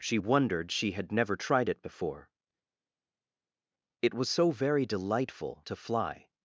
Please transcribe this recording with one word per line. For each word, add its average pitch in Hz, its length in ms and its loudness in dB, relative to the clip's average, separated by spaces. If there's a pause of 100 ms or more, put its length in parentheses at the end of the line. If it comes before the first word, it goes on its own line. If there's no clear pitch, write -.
She - 160 0
wondered 101 560 2
she 104 220 -2
had 92 180 -6
never 104 240 0
tried 127 320 0
it 90 140 -2
before; 76 500 -8 (1700)
it 120 100 4
was 127 160 -2
so 170 220 4
very 139 340 2
delightful 101 800 -4
to 101 100 -6
fly. 101 540 -4 (140)